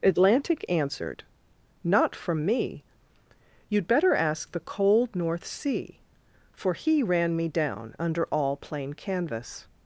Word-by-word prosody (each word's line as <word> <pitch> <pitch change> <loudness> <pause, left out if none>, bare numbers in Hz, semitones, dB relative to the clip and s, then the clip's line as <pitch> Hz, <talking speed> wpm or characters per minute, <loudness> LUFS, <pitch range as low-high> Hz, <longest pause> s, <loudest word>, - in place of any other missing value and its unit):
Atlantic 210 - +4
answered: 155 -5 -2 0.6
'Not 180 +4 +4
from 160 -4 -2
me! 225 +7 -1 0.8
You'd 205 -4 +1
better 295 +10 +5
ask 155 0 0
the 175 - -4
cold 205 +7 +2
North 170 -1 -2
Sea, 280 - -4 0.5
For 185 -2 -1
he 310 - +2
ran 170 -5 +2
me 165 0 0
down 150 -8 -3
under 165 0 -1
all 140 -2 0
plain 145 -1 -7
canvas. 165 - -5
170 Hz, 130 wpm, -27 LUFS, 155-205 Hz, 0.8 s, better